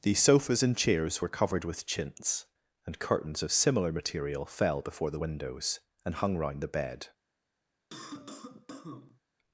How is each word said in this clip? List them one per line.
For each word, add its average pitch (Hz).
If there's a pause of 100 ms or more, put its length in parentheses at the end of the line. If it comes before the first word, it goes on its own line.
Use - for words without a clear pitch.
The 101
sofas 139
and 123
chairs 82
were 87
covered 92
with 85
chintz, - (400)
and 80
curtains -
of -
similar 101
material 71
fell 78
before -
the 76
windows, 71 (240)
and 87
hung 98
round 71
the 73
bed. 67 (2500)